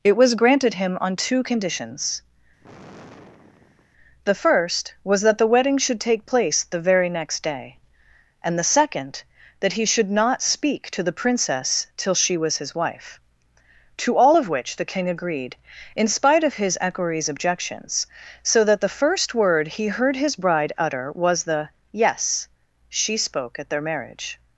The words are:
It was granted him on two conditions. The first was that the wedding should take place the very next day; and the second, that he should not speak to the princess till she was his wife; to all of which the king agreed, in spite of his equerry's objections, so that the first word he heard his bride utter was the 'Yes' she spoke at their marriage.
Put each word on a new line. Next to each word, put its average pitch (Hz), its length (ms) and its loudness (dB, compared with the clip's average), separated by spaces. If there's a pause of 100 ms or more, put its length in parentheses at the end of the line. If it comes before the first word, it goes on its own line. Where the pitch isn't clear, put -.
It 202 140 6
was 247 160 6
granted 247 400 4
him 185 260 -4
on 190 160 -2
two 254 280 -2
conditions. 170 800 -6 (2000)
The 202 100 4
first 196 580 2 (100)
was 196 180 2
that 214 180 4
the 220 100 4
wedding 262 300 4
should 240 200 -2
take 233 280 -2
place 220 380 0
the 175 140 -6
very 180 300 2
next 170 320 -6
day; 127 380 -8 (640)
and 170 160 -2
the 165 120 0
second, 165 520 0 (360)
that 190 140 0
he 220 100 -2
should 202 280 0
not 220 320 2
speak - 480 -2
to 196 100 -6
the 170 160 -4
princess 143 720 -2 (100)
till 190 160 -2
she 180 240 0
was 160 200 -2
his 143 180 -10
wife; - 440 -6 (760)
to 233 180 0
all 277 220 8
of 277 140 4
which 131 260 -4
the 175 160 -6
king 180 180 -2
agreed, 165 460 -6 (400)
in 214 140 2
spite 302 340 4
of 294 120 0
his 196 260 -2
equerry's 170 480 -4
objections, - 760 -4 (380)
so 220 220 4
that 208 160 4
the 196 80 0
first - 440 0
word 170 360 2
he 214 180 -4
heard 247 300 0
his 277 180 -2
bride 160 420 0
utter 143 360 -4
was 175 320 0
the 151 240 -2 (240)
'Yes' - 560 -2 (400)
she - 280 -4
spoke - 440 -6
at - 80 -14
their 147 120 -2
marriage. 143 600 -8 (160)